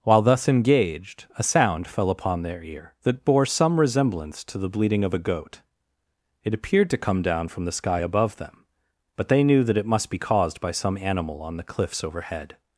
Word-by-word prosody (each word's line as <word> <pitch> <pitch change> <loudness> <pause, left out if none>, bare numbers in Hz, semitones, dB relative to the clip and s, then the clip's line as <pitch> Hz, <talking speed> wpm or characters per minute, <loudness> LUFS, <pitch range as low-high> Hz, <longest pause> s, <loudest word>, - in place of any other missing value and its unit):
While 110 -1 +6
thus 130 +3 +4
engaged, 115 - +2
a - - -3
sound 85 +3 +3
fell 95 0 -2
upon 90 -2 -2
their 85 0 -8
ear 80 -2 -15
that 125 +1 -1
bore 140 -1 +4
some 160 +3 +2
resemblance 120 - 0
to - - -10
the 95 -1 -4
bleating 105 +1 0
of 95 - -2
a 95 - 0
goat. - - -6 0.8
It 105 +1 -2
appeared 195 - +2
to - - 0
come 95 -3 -1
down 85 -2 -2
from 90 - -8
the 85 - -4
sky 90 +1 -2
above 105 +5 0
them; - - -15 0.5
but - - -4
they 135 +2 +5
knew 140 -2 +5
that 110 -2 +1
it 105 - +1
must 110 0 0
be - - -5
caused - - 0
by - - -4
some 95 -1 -2
animal 90 -6 -4
on 80 +1 -9
the 85 - -10
cliffs - - -4
overhead. - - -9
100 Hz, 205 wpm, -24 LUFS, 85-125 Hz, 0.8 s, While